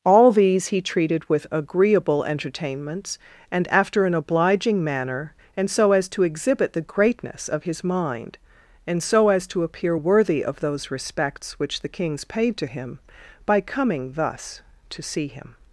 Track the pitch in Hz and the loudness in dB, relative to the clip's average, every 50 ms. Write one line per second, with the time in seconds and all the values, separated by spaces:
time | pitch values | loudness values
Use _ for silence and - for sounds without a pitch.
0 | _ 185 190 220 240 254 208 214 196 190 185 190 - - 208 185 180 - - 185 | _ 6 8 8 8 8 8 6 4 4 4 2 0 -2 -4 -4 -4 -2 0 0
1 | 165 156 165 160 - _ 160 147 - - - 160 147 - - 175 190 208 214 180 | 0 2 0 -2 0 _ 0 0 0 -4 -6 -6 -6 -2 2 2 4 6 4 4
2 | 170 165 151 147 - - 151 143 - 143 - - 170 139 135 135 147 147 156 196 | 4 2 0 0 0 -2 -4 -4 -6 -8 -8 -8 -8 -6 -6 -8 -8 -8 -10 -10
3 | 196 - - - _ - - - - _ - 180 175 - - 190 196 - - 208 | -10 -12 -14 -14 _ -20 -20 -20 -12 _ -2 -2 0 2 2 2 2 2 0 0
4 | 190 185 175 165 147 - 165 165 170 185 202 196 - 233 214 190 160 156 139 135 | 2 2 0 -2 -2 0 0 2 4 4 2 2 2 0 0 0 0 -2 -2 -4
5 | 127 131 127 131 151 151 _ _ _ _ _ - 190 196 - - 214 202 196 190 | -4 -4 -6 -8 -8 -10 _ _ _ _ _ -4 -4 -2 2 2 4 6 6 4
6 | 185 190 - 208 185 170 156 160 - 262 269 - 202 - - 170 160 - - - | 2 -2 0 0 0 0 0 -2 -2 -2 0 0 0 -2 -2 -6 -8 -4 0 2
7 | 208 233 240 - - 131 - - - - - 151 - 165 160 - - 180 180 185 | 2 2 2 -2 -10 -14 -12 -12 -6 -6 -6 -4 -4 -6 -8 -4 -4 -4 -2 -2
8 | 170 147 120 117 113 - - - _ _ _ _ _ _ _ _ _ - 175 170 | -2 -4 -4 -6 -10 -14 -16 -20 _ _ _ _ _ _ _ _ _ -4 -4 -4
9 | - - 226 220 220 208 196 185 185 - - 190 165 160 - - - 170 170 160 | -2 2 4 4 6 6 4 2 0 -2 -4 -4 -4 -4 -4 -4 -2 -2 -2 0
10 | 143 175 196 220 214 - 165 135 - - 139 - - 147 143 143 - - 135 131 | 2 4 4 4 4 4 0 0 -2 -4 -4 -4 -4 -4 -4 -4 -6 -8 -8 -8
11 | - - - - 151 139 - - - - - _ 147 139 - - - 143 - - | -8 -8 -4 -4 -4 -4 -4 -10 -16 -16 -6 _ -6 -6 -6 -8 -8 -10 -6 -6
12 | 180 160 151 139 - _ - 220 233 240 220 - 156 123 123 143 131 123 139 - | -4 -4 -4 -6 -10 _ -4 -2 -2 -2 -2 -4 -8 -8 -6 -10 -10 -10 -12 -16
13 | _ - - - - - - _ - - 208 202 196 - - 277 269 240 175 135 | _ -20 -20 -20 -20 -20 -20 _ 0 0 0 0 0 -2 -4 -2 0 0 0 -2
14 | 127 131 131 160 156 131 - - - - - - _ - - _ _ - - - | -4 -6 -4 -4 -4 -4 -4 -8 -14 -16 -16 -18 _ -20 -20 _ _ -16 -16 -14
15 | 156 - - 170 151 135 - 139 - 120 117 _ - _ | -12 -8 -6 -6 -6 -6 -8 -14 -18 -18 -20 _ -20 _